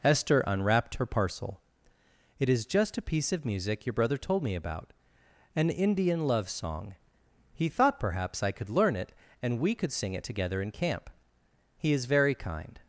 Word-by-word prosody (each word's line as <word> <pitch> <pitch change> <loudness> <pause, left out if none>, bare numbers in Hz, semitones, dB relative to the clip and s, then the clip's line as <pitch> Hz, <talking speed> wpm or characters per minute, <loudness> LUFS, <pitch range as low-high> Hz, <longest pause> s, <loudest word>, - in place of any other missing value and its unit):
Esther 145 -1 +5
unwrapped 105 +4 +2
her - - -1
parcel. - - -3 0.8
"It 135 - +1
is 120 -4 +3
just 210 - +2
a 235 - -3
piece 155 -3 -1
of 180 -6 -2
music 105 0 -3
your 125 - -2
brother 115 +6 +2
told 190 +8 -1
me 105 -8 -2
about, 80 -2 -8 0.6
an 155 +1 +3
Indian 180 -3 +2
love 110 -7 +1
song. 85 +5 -6 0.6
He 165 0 -1
thought 265 - +4
perhaps 90 -2 -3
I 100 - +1
could - - -9
learn - - +4
it - - -6 0.3
and 120 -1 -1
we 185 +9 +2
could 180 -9 -3
sing 100 -6 -2
it - - -7
together 95 -1 -3
in 105 +2 -5
camp. 170 +6 -3 0.7
He 155 - +1
is 135 -4 +1
very 140 0 +5
kind." 80 -7 -9
125 Hz, 180 wpm, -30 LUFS, 100-160 Hz, 0.8 s, Esther